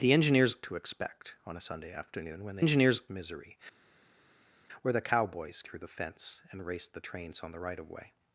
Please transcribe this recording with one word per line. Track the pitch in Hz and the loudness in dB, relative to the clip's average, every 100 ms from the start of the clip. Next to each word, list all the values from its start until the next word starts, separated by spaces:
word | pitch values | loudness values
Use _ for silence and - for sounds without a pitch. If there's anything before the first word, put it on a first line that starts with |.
The | 127 | 8
engineers | 147 151 135 127 - | 6 8 6 6 2
to | - | -8
expect | 87 - - - - - - | -6 -8 -6 -6 -6 -20 -16
on | - | -14
a | 85 | -12
Sunday | - 80 82 | -8 -10 -8
afternoon | 78 78 98 80 82 | -12 -10 -10 -8 -10
when | 101 | -10
they | 98 | 0
engineers | 165 147 131 113 _ | 4 6 6 4 _
Misery, | 95 82 80 - _ - _ _ _ _ _ _ _ _ _ _ - | -10 -8 -12 -14 _ -20 _ _ _ _ _ _ _ _ _ _ -6
where | 131 | 0
the | 117 | 0
cowboys | - 120 104 87 80 - | 4 2 2 -4 -10 -12
through | - - | -12 -14
the | 87 | -14
fence | - 82 - - - _ | -8 -8 -8 -14 -14 _
and | 95 | -10
raced | 87 87 - | -6 -6 -8
the | 85 | -12
trains | - 90 82 78 | -12 -10 -10 -10
on | 82 | -10
the | 85 | -8
right | 90 87 | -6 -6
of | 82 | -10
way. | 85 - _ _ | -14 -16 _ _